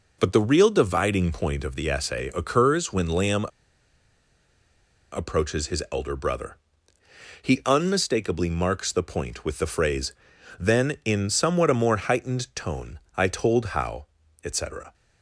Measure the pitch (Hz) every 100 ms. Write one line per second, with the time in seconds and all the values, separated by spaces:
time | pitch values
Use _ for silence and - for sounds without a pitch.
0 | _ _ 104 113 107 151 214 202 107 87
1 | 101 98 87 - 82 71 71 65 78 69
2 | - 60 64 90 - 120 131 160 165 98
3 | 82 82 101 101 104 _ _ _ _ _
4 | _ _ _ _ _ _ _ _ _ _
5 | _ - 85 82 76 78 73 - - 67
6 | 69 71 69 64 - - _ _ _ _
7 | _ - - - - 131 - 139 180 196
8 | - 117 98 85 87 82 90 98 - 92
9 | 82 - 64 62 - - 80 - 78 69
10 | 65 - _ _ - - 92 117 135 151
11 | 110 104 101 - 160 175 160 123 117 110
12 | - 123 131 127 123 - - 69 60 -
13 | _ - 95 - 117 117 110 76 58 58
14 | - _ _ _ 71 - - - - _
15 | _ _